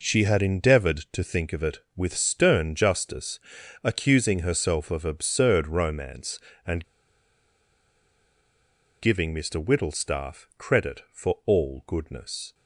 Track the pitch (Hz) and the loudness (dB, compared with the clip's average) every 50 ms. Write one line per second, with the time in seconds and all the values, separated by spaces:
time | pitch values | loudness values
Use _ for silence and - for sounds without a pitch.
0 | - - - 110 104 101 107 98 98 95 95 92 - 127 135 123 98 85 76 76 | -4 2 2 2 4 4 4 4 4 2 0 2 6 6 6 8 6 2 0 -2
1 | - _ - - 90 - - 90 82 80 - 78 80 78 - - _ _ _ 90 | -6 _ -6 -6 -6 -2 -2 -2 -2 -2 -4 -4 -4 -4 -4 -6 _ _ _ -4
2 | 92 87 - - - - - - 170 180 147 90 78 80 78 - 107 101 87 - | -4 -2 -2 -2 -4 -4 0 4 4 4 4 4 2 -2 0 2 2 2 2 0
3 | - - - 64 - - - - _ - - - - - - - - 123 - - | -4 -8 -10 -12 -10 -12 -14 -14 _ -20 -20 -20 -20 -20 -20 -6 -6 -4 -4 0
4 | - 139 135 131 - 110 98 90 82 90 82 - - 92 85 78 - - 85 80 | 2 4 4 4 4 2 0 0 0 -2 -2 0 0 0 0 0 -2 -4 -6 -4
5 | 85 82 73 - - - - - 131 123 101 85 73 76 80 90 85 80 76 73 | -4 -6 -6 -4 -6 -4 0 2 4 4 4 2 2 0 -2 -2 0 0 -2 -6
6 | 69 65 64 64 - - - - - - - _ _ - 85 85 82 _ _ _ | -10 -12 -14 -14 -12 -12 -14 -14 -18 -20 -20 _ _ -6 -6 -6 -6 _ _ _
7 | _ _ _ _ _ _ _ _ _ _ _ _ _ _ _ _ _ _ _ _ | _ _ _ _ _ _ _ _ _ _ _ _ _ _ _ _ _ _ _ _
8 | _ _ _ _ _ _ _ _ _ _ _ _ _ _ _ _ _ _ _ _ | _ _ _ _ _ _ _ _ _ _ _ _ _ _ _ _ _ _ _ _
9 | - 113 107 92 85 80 80 78 73 - - 82 78 98 139 143 - 78 71 - | 0 2 2 2 0 -2 -2 -4 -6 -4 -6 -4 0 0 0 0 0 -4 -6 -6
10 | - - 76 69 69 67 - - - _ _ _ - - 135 113 - 71 - - | -6 -4 -4 -6 -6 -10 -12 -16 -20 _ _ _ -2 2 2 2 2 -2 -10 -10
11 | - _ _ - - 92 85 _ _ - 104 90 76 67 67 67 _ - 90 82 | -18 _ _ -4 -2 -2 -2 _ _ 2 2 2 2 -2 -6 -14 _ -6 -6 -6
12 | 76 - - 58 - - - - - - _ _ _ | -6 -8 -14 -14 -12 -14 -14 -14 -14 -16 _ _ _